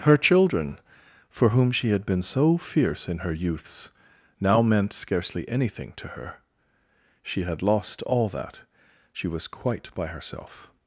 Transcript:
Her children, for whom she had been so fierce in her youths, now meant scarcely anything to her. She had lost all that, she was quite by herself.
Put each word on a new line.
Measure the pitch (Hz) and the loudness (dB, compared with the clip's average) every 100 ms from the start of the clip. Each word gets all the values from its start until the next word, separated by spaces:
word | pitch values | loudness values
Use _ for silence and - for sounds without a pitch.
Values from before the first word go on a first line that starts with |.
Her | 151 147 | 6 6
children, | - 180 190 87 73 71 _ - _ _ _ | 6 4 4 2 -4 -8 _ -20 _ _ _
for | - 117 | 2 4
whom | 120 127 | 6 4
she | 123 120 | 2 0
had | 101 107 | 0 2
been | 92 | 0
so | 90 131 156 170 | 0 2 2 2
fierce | - 160 101 76 - | 0 0 0 -2 -6
in | 82 | -4
her | 87 | -4
youths, | 80 87 78 - - - _ _ _ _ _ | -2 -2 -2 -6 -10 -10 _ _ _ _ _
now | 98 113 | 2 4
meant | 117 107 101 | 4 2 0
scarcely | - - 92 87 90 - | -6 -4 -2 -2 -6 -4
anything | 127 120 - 64 - | -2 -2 -4 -12 -12
to | - | -14
her. | - 73 - _ _ _ _ _ _ _ _ | -12 -12 -14 _ _ _ _ _ _ _ _
She | - - | -8 -4
had | 90 85 | -2 0
lost | 95 107 - - | 2 2 0 -8
all | - 123 110 | -2 0 0
that, | 67 - - _ _ _ _ _ | -4 -8 -14 _ _ _ _ _
she | - 90 | -8 -6
was | 80 - | -6 -8
quite | - 127 117 - - | -6 -6 -6 -8 -8
by | 80 | -8
herself. | 78 - - - - - _ | -8 -10 -12 -14 -20 -20 _